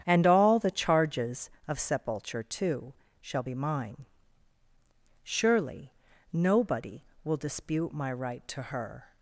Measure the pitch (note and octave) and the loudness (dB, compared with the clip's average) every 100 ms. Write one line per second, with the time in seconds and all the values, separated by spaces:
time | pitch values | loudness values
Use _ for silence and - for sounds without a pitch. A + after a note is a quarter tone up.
0 | - F3 F3 F#3 G#3 A3+ G3 - - D#3+ | 4 6 8 8 8 6 2 -2 2 4
1 | D#3 C3 A#2+ C3 - - - D3 - C3+ | 4 -2 -4 -6 -12 -16 -8 -6 -2 -4
2 | - G#2+ - A#2+ A2 - F#3+ C3 B2+ - | -2 -6 -6 -8 -8 -4 -2 -2 -8 -20
3 | _ _ - C3+ B2 B2+ D3 D3 G#2+ - | _ _ -8 -6 -4 -4 -4 -4 -6 -12
4 | C3 _ _ _ _ _ _ _ _ _ | -20 _ _ _ _ _ _ _ _ _
5 | _ _ - - A3+ A#3 C#3 - C#3 _ | _ _ -8 0 4 4 0 -8 -16 _
6 | _ _ _ E3 F3+ G#3+ A3 A#2+ A2+ A#2 | _ _ _ 0 4 4 2 -4 -6 -14
7 | _ _ D3+ D3+ D3+ - - D#3 E3+ D3 | _ _ -4 -4 -4 -8 -4 -2 -2 -4
8 | C3+ B2+ B2+ B2 - - B2 C3 G#2+ G#2+ | -6 -4 -6 -8 -10 -12 -8 -8 -8 -12
9 | - _ | -18 _